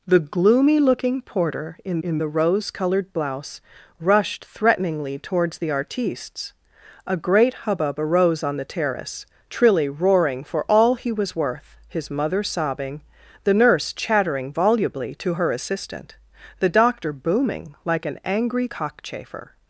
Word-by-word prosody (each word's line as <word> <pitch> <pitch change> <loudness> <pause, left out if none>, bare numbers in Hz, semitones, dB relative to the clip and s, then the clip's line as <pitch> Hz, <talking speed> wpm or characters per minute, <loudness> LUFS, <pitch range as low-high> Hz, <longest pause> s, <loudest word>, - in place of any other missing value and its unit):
The 180 0 +7
gloomy 225 - +4
looking 260 -1 +2
porter 165 - -4
in 180 -3 -2
in 165 -3 -2
the 155 0 -1
rose 165 +7 +1
coloured 190 0 -2
blouse 140 -4 -5 0.4
rushed 200 +2 +2
threateningly 165 -11 0
towards 170 +2 -2
the 165 -3 -3
artistes. 145 - -5 0.5
A 190 - 0
great 205 +9 +4
hubbub 155 - -3
arose 165 0 +2
on 145 -1 -2
the 135 - -5
terrace, - - -5 0.2
Trilly 195 - +4
roaring 160 -4 +2
for 155 +1 -4
all 225 +4 +6
he 240 -1 -4
was 205 -5 -3
worth, 145 -2 -4
his 160 -4 -7
mother 155 +8 -1
sobbing, 145 -5 -4 0.4
the 200 - +5
nurse 210 -8 +4
chattering 160 - 0
volubly 185 - 0
to 175 -2 -3
her 175 -1 0
assistant, 195 0 -7 0.4
the 185 - +3
doctor 225 -5 +3
booming 165 - -2
like 165 -1 -1
an 150 - -6
angry 240 +5 -1
cockchafer. 155 - -9
175 Hz, 140 wpm, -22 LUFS, 150-210 Hz, 0.5 s, The